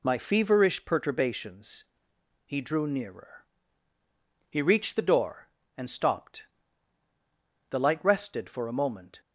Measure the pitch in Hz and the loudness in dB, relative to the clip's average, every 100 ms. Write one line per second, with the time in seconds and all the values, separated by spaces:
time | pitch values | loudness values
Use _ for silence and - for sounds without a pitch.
0 | 131 127 - 208 208 208 190 - - 165 | -2 -4 0 0 4 6 4 2 -2 -2
1 | 151 131 127 110 104 92 - - - _ | 0 0 -2 -2 -10 -10 -8 -8 -10 _
2 | _ _ _ _ _ 143 127 156 151 135 | _ _ _ _ _ -8 -2 -2 0 -2
3 | 107 95 - - _ _ _ _ _ _ | -6 -12 -20 -20 _ _ _ _ _ _
4 | _ _ _ _ _ 151 143 214 - - | _ _ _ _ _ 0 4 4 2 -2
5 | 175 147 92 - - _ _ - 123 - | 2 2 2 -8 -20 _ _ -12 -6 0
6 | 156 92 - - - _ _ _ _ _ | 0 0 -8 -20 -20 _ _ _ _ _
7 | _ _ _ _ _ _ _ 131 139 160 | _ _ _ _ _ _ _ 0 0 2
8 | 190 202 - 117 90 - 117 123 143 104 | 2 2 -2 -8 -8 -8 -4 -2 -2 -4
9 | 90 - _ | -16 -20 _